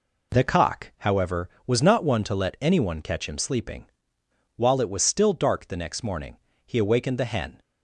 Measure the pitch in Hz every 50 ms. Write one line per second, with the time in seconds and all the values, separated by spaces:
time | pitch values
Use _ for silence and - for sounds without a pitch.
0 | _ _ _ _ _ _ - 120 131 - - 180 151 - - - - - _ _
1 | - 107 98 98 92 87 90 87 87 - _ _ _ - 123 117 135 185 226 226
2 | - 147 123 110 101 - 107 95 92 90 - _ 131 156 190 175 117 90 80 78
3 | - - 87 85 - - 76 71 - - 143 117 - - - 62 - _ _ _
4 | _ _ _ _ _ _ _ _ _ _ _ - 117 123 135 131 120 90 98 90
5 | - - - - 208 214 180 - - 127 98 - - _ 92 90 85 80 - -
6 | - 110 92 78 71 58 57 _ _ _ _ _ _ _ - 117 104 101 117 127
7 | - 135 127 120 131 107 120 98 69 65 - _ _ _ _ _